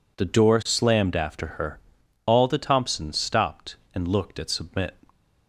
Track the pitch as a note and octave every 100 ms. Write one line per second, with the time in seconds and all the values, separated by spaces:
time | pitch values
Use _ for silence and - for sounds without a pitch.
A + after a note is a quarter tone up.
0 | _ - F2+ A2+ A2 A2+ - - A#2 A2
1 | F#2+ E2+ D2+ - D#2+ - D#2 - _ _
2 | _ _ - A#2+ B2+ D3 - C3+ B2 -
3 | D#2 - - A2+ F2+ - - - _ G2
4 | F2 G2 F2+ - D#2+ - D#2+ - F#2 _
5 | _ _ _ _